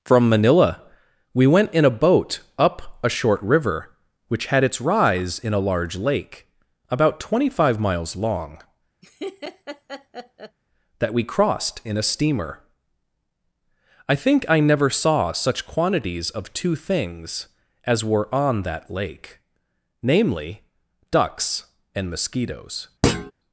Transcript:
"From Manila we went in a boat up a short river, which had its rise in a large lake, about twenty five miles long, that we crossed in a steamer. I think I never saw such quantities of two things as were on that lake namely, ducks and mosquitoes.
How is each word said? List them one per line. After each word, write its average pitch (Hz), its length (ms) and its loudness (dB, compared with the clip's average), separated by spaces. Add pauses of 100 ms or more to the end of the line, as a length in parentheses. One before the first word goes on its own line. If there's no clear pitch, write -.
"From 123 240 6
Manila 113 540 4 (520)
we 127 140 4
went 190 260 4
in 156 120 4
a 117 140 4
boat 160 420 2 (160)
up - 440 -2
a 120 80 0
short 107 320 0
river, 104 540 -2 (320)
which - 200 -4
had 135 160 2
its 127 180 -2
rise 117 560 0
in 110 160 -4
a 98 120 0
large 87 300 -2
lake, 107 520 -4 (420)
about 143 300 0
twenty 262 300 -2
five 131 300 0
miles 87 360 -2
long, 85 480 -6 (2250)
that 110 160 -4
we 120 100 0
crossed - 600 -2
in 107 100 -4
a 107 60 0
steamer. 110 600 -2 (1500)
I 139 60 2
think 277 300 2
I 160 140 2
never 147 300 4
saw 127 420 0
such - 340 -4
quantities 110 640 -4
of - 220 -10
two 170 240 -2
things 87 720 -6 (380)
as 113 180 0
were 107 280 0
on 127 320 0
that 80 260 -8
lake 90 480 -10 (640)
namely, 113 600 0 (480)
ducks - 540 -2 (320)
and 95 140 -4
mosquitoes. - 800 -8 (640)